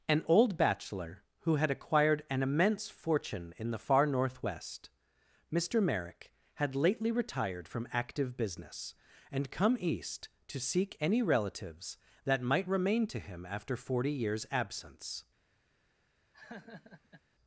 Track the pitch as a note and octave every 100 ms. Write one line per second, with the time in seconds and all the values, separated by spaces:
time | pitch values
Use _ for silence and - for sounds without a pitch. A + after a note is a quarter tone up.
0 | - D#3 - F3+ A#3+ E3+ C#3 G2 - G2
1 | E2 F#2+ _ _ E3 D3+ D3+ C3 - D#3
2 | D3+ D3+ - C3 C3+ D3 G3 G#3+ - -
3 | E3 D3+ - G2 E2+ - A2+ A2+ - C3+
4 | D3 C3 C3 - A2 - - - - _
5 | _ _ _ _ _ E3 - A3+ F#3 G2+
6 | F2 - - _ _ - C#3+ C3+ E3 G#3+
7 | A3 A#3 A#3 C#3 G#2 F2+ E2+ A#2+ A#2+ A#2+
8 | - - C3 B2 G#2+ E2+ E2 - - -
9 | _ - - C3+ C#3 - G3+ B3 F3 G2
10 | - - - _ - C3 - F3 G3 -
11 | D#3 A#3 G#3 B2+ G2+ - F#2+ D#2+ - -
12 | _ _ - C3+ B2 D3 F3+ F#3+ F#3 A#3
13 | A3 A2+ F#2+ F2 F2 G2+ - B2 - B2
14 | C3+ D3 G#2+ G#2+ - C3 G#2+ - D2+ D2
15 | - - _ _ _ _ _ _ _ _
16 | _ _ _ - - A3+ A3+ G#3 - G3
17 | _ E3+ _ _